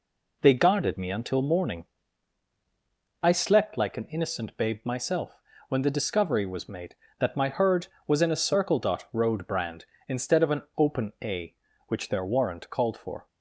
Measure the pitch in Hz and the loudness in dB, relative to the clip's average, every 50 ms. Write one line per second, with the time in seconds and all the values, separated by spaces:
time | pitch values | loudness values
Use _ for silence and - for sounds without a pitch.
0 | _ _ _ _ _ _ _ _ - 143 127 123 - 180 202 202 143 98 87 - | _ _ _ _ _ _ _ _ 6 6 6 8 4 4 4 4 0 -2 -2 -2
1 | 92 90 95 107 123 - 135 131 131 143 160 185 180 123 87 85 - _ _ _ | -4 -4 -4 -6 -4 -2 -2 -2 0 0 0 0 0 -2 -4 -6 -10 _ _ _
2 | _ _ _ _ _ _ _ _ _ _ _ _ _ _ _ _ _ _ _ _ | _ _ _ _ _ _ _ _ _ _ _ _ _ _ _ _ _ _ _ _
3 | _ _ _ _ - 175 180 - - - 196 214 214 - - 123 107 98 - 120 | _ _ _ _ 2 2 2 2 2 4 4 4 4 2 -2 -2 -2 -2 -2 -8
4 | 107 - 151 165 165 - - - 113 104 _ - 113 113 113 104 _ 120 120 127 | -8 -6 -4 -4 -4 -4 -4 -8 -8 -8 _ -2 -2 -2 -2 -4 _ -6 -4 -4
5 | - - 185 165 107 - - _ _ _ _ - - _ 135 131 135 143 143 143 | -4 -4 -4 -4 -6 -8 -12 _ _ _ _ -20 -8 _ -2 0 0 0 0 -2
6 | - - - 208 208 165 135 107 101 95 92 90 - - 101 90 87 87 - _ | -4 0 0 0 2 2 0 0 0 -2 -6 -8 -8 -8 -10 -10 -12 -12 -14 _
7 | _ _ _ _ 127 123 - 147 135 135 - - 196 190 185 175 170 - _ _ | _ _ _ _ -2 -2 0 0 -2 -2 0 2 2 4 2 2 -2 -6 _ _
8 | _ - 147 147 170 165 165 - - - - 196 190 - 165 123 - 104 87 - | _ 0 2 2 2 2 2 -2 0 0 0 0 2 2 0 0 2 0 -2 -2
9 | - _ - 113 113 113 113 101 87 - 101 92 87 85 82 85 - _ _ _ | -4 _ -2 0 2 2 0 -2 -4 -4 -2 -2 -2 -4 -8 -12 -18 _ _ _
10 | _ - 135 123 - - 170 160 165 147 147 147 - _ _ - 151 147 - - | _ -6 -6 -6 0 2 4 4 4 2 0 -4 -4 _ _ 0 0 2 2 -2
11 | 110 104 _ _ - 113 98 87 85 82 _ _ _ _ _ _ _ _ 117 - | -4 -4 _ _ -6 -4 -4 -4 -6 -10 _ _ _ _ _ _ _ _ -6 -6
12 | - - - 95 92 95 113 131 127 95 85 87 - - - - 123 113 104 - | -2 -4 -2 -2 -2 0 0 0 0 -2 -4 -8 -12 -8 -2 -2 -2 -2 -2 -6
13 | - - 80 78 - _ _ _ | -10 -10 -10 -12 -14 _ _ _